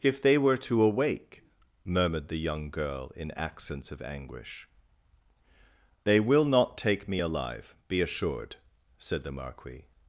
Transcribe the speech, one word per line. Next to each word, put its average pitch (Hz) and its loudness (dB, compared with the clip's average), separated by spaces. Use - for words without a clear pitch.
"If 135 2
they 139 6
were 135 4
to 117 2
awake?" 110 2
murmured 85 0
the 82 -4
young 76 -4
girl 69 -6
in 78 -8
accents 76 -8
of 71 -12
anguish. 65 -12
"They 104 6
will 139 4
not 135 2
take 101 -2
me 95 -2
alive, 67 -4
be 90 0
assured," 71 -4
said 76 -4
the 71 -8
marquis. 65 -12